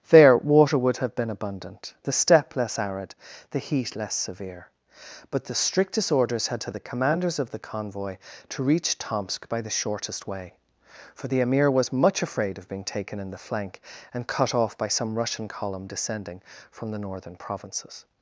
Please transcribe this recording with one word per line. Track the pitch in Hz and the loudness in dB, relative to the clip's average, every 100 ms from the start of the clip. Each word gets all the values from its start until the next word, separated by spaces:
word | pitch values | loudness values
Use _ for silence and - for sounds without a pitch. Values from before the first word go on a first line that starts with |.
| _ | _
There | 160 143 | 12 12
water | 123 147 147 143 139 | 8 6 6 6 4
would | 127 120 | 2 0
have | 127 | -2
been | - 113 | -2 -4
abundant, | 104 104 95 92 98 - _ | -4 -6 -6 -12 -14 -16 _
the | - | -4
steppe | 127 - 165 - | -2 6 6 6
less | 135 117 - | -2 -2 -2
arid, | 104 95 95 - - - - | -4 -4 -8 -14 -20 -20 -6
the | 139 | -6
heat | - 139 117 107 | -2 -2 -2 -6
less | 104 - | -6 -6
severe. | - 92 95 90 - _ _ - - - - | -6 -8 -10 -12 -18 _ _ -20 -18 -18 -6
But | 135 - | -6 -4
the | 123 | -2
strictest | - 180 190 - - | 0 0 0 -2 0
orders | 139 117 117 - | 2 2 0 -4
had | 117 | -6
to | - | -6
the | 101 | -10
commanders | - 123 131 170 180 160 | -8 -2 0 0 -2 -2
of | 123 | -4
the | 107 | -6
convoy | - 110 107 101 98 92 - - - | -8 -6 -6 -6 -6 -8 -16 -20 -12
to | - | -4
reach | 131 165 - - | 0 2 0 -6
Tomsk | - 107 92 - - | -4 -4 -4 -8 -4
by | 117 | -6
the | 107 | -4
shortest | - 113 104 - 98 - | -4 -2 -4 -6 -10 -8
way, | 95 92 _ _ _ _ - - | -8 -10 _ _ _ _ -20 -20
for | - 127 | -12 -2
the | 131 | 0
Emir | 123 135 143 | 2 4 4
was | 131 123 | 4 2
much | 131 170 190 | 4 2 2
afraid | 170 - 104 95 | -4 -2 -4 -4
of | 92 | -10
being | 98 | -8
taken | 95 107 95 104 | -6 -6 -6 -8
in | 95 | -8
the | 92 | -10
flank | - 110 98 - - - - | -6 -6 -6 -12 -20 -20 -10
and | 123 120 | -10 -6
cut | - 131 | 0 0
off | 123 110 - | 2 0 -2
by | 107 | -2
some | - 113 110 | -2 -2 -2
Russian | 117 - 107 | -4 -6 -8
column | - 104 95 98 | -6 -6 -6 -8
descending | 98 - 107 98 92 - - - | -8 -6 -6 -8 -12 -16 -20 -20
from | - 113 | -10 -8
the | 107 | -6
northern | 101 95 90 90 | -6 -8 -10 -14
provinces. | - 101 98 - - - _ _ | -8 -8 -6 -12 -12 -20 _ _